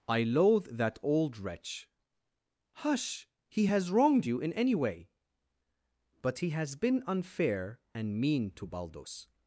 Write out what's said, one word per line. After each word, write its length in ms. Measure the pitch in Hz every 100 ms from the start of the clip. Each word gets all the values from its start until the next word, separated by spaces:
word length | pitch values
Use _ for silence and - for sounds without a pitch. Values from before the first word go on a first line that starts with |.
| -
"I 160 | 117
loathe 540 | 113 131 196 220 - 117
that 220 | 110 -
old 360 | 143 151 156 110
wretch!" 520 | 95 85 - - - _ _ _ _ _ _ _ _
"Hush! 540 | - 302 285 - - - _ _
He 160 | 214 202
has 240 | 202 180
wronged 360 | 202 294 269 120
you 140 | 120
in 120 | 156
any 200 | 190 254
way." 360 | 202 120 87 85 _ _ _ _ _ _ _ _ _ _ _
"But 180 | 127 127
he 100 | 175
has 260 | 156 147 139
been 280 | 240 262 254
unfair 720 | 190 180 - 156 98 92 117 _
and 260 | 113 110 104
mean 300 | 139 147 104
to 140 | - 90
Baldos." 640 | 90 85 76 67 - - _